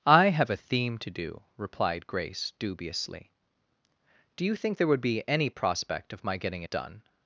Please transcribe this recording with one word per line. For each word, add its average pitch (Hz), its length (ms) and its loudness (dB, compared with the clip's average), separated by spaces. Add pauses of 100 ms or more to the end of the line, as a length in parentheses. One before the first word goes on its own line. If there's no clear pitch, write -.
"I 170 260 10
have 151 180 2
a 104 80 0
theme 123 400 -2
to 104 140 -10
do," 82 320 -8 (140)
replied 90 500 -4
Grace - 500 -6
dubiously. 90 720 -8 (1040)
"Do - 80 -4
you 214 120 2
think 214 240 -4
there 175 80 4
would 143 140 4
be 117 260 0
any 147 240 2
prospect - 600 -4
of 98 120 -12
my 95 140 -2
getting 90 260 -6
it 82 100 -12
done?" 82 320 -6 (240)